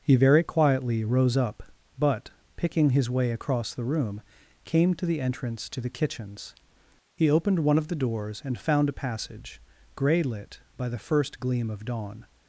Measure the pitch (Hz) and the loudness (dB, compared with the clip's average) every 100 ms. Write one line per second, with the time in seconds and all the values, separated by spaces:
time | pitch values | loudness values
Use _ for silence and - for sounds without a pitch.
0 | - 127 131 151 170 165 151 131 123 113 | 6 6 8 6 4 2 4 2 0 -2
1 | 110 127 127 127 117 - - - _ - | 0 2 4 2 -2 -6 -18 -20 _ -2
2 | 147 110 - _ _ - 175 - 151 131 | 0 0 -6 _ _ -6 -2 2 4 4
3 | 120 127 123 117 - 123 113 - 120 160 | 2 0 0 -2 -2 -2 -2 -6 -2 -2
4 | 113 101 - _ _ _ - 165 175 175 | -2 -6 -12 _ _ _ 0 2 2 0
5 | 170 156 127 127 120 117 - - 120 - | -2 -2 -2 -4 -6 -8 -8 -6 -8 -2
6 | 147 - 101 104 - - _ _ _ _ | -4 -4 -12 -14 -16 -20 _ _ _ _
7 | _ _ 156 156 202 185 151 147 156 160 | _ _ 4 4 2 2 4 2 0 -4
8 | 127 113 104 107 139 117 - 147 143 143 | -2 -2 -6 -8 -6 -4 0 2 2 -2
9 | 131 110 - 107 - - - _ _ - | -6 -6 -8 -12 -16 -18 -20 _ _ -2
10 | 135 170 143 107 - - _ - 123 117 | 2 2 0 -6 -10 -20 _ -8 -6 -6
11 | - 151 139 - 127 123 113 104 110 117 | 0 0 0 -4 -2 -2 -2 -6 -6 -6
12 | 101 104 - _ | -6 -12 -18 _